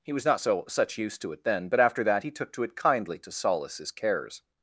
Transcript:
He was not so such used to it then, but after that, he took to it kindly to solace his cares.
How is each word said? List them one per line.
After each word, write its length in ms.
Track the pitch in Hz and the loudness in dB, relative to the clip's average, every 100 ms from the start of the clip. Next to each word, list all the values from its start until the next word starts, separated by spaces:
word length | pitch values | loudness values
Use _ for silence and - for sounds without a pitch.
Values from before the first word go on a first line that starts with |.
He 100 | - | -4
was 120 | 143 | -2
not 160 | 139 117 | 2 2
so 260 | 117 95 - | 2 2 0
such 300 | - 113 - | 0 0 -2
used 220 | 107 - | -6 -6
to 100 | 87 | -10
it 120 | 78 | -4
then, 240 | 113 98 90 | 0 0 0
but 120 | 120 | 4
after 240 | 120 123 | 4 4
that, 180 | 107 101 | 2 2
he 80 | 151 | 0
took 220 | 147 147 | -8 -8
to 100 | - | -4
it 140 | 117 - | -6 0
kindly 420 | 160 127 95 87 | 2 2 -2 -8
to 140 | - | -10
solace 460 | - 104 85 71 - | -2 0 0 -2 -10
his 120 | 78 | -12
cares. 520 | - 110 87 57 - _ _ | -4 -2 -2 -4 -16 _ _